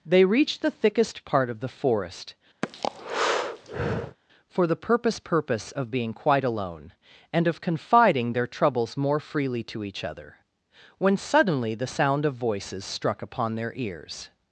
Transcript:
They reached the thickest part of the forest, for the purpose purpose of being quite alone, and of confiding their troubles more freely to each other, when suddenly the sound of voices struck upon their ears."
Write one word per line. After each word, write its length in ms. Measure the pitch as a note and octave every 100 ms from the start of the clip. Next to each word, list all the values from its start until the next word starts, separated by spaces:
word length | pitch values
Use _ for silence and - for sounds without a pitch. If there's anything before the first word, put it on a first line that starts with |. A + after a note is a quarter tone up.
They 220 | D#3 F#3
reached 380 | F#3 A#3+ D4+ -
the 80 | D#4
thickest 540 | - G#3+ A3 A3 -
part 220 | - C#3+ B2
of 120 | A2+
the 80 | B2+
forest, 680 | - C3+ A2 F2 - - - _ _ - - - - - - - - - - - - - - - - _ _ _
for 180 | - E3+
the 80 |
purpose 460 | E3 - A#3 A#3+ -
purpose 500 | - E3 - A2 -
of 200 | C#3+ A#2+
being 240 | B2 A#2
quite 280 | G#2+ D3+ C#3
alone, 520 | B2+ A2 F#2 E2 D2+ _ _ - _
and 160 | E3+ E3+
of 140 | D#3
confiding 720 | - E3 - A#3 A3+ C3+ A#2+
their 160 | A#2+ B2
troubles 500 | - D#3 A#2+ A2+ -
more 220 | C#3 D3+
freely 440 | - D#3 C3+ A#2+
to 180 | A2 A2+
each 220 | G2+ -
other, 320 | F2 D2+ D2+ - _ _ _ _ - _
when 180 | F#3+ G3
suddenly 580 | - D4 A3 C#3+ A2+
the 180 | A2+ B2+
sound 360 | - C#3+ C#3+ D3
of 80 |
voices 500 | B2 A#2+ G2+ - F#2+
struck 380 | - - C3 G#2
upon 320 | G#2+ - A2+
their 180 | A2 A2+
ears." 540 | - A2+ E2 - - - _ _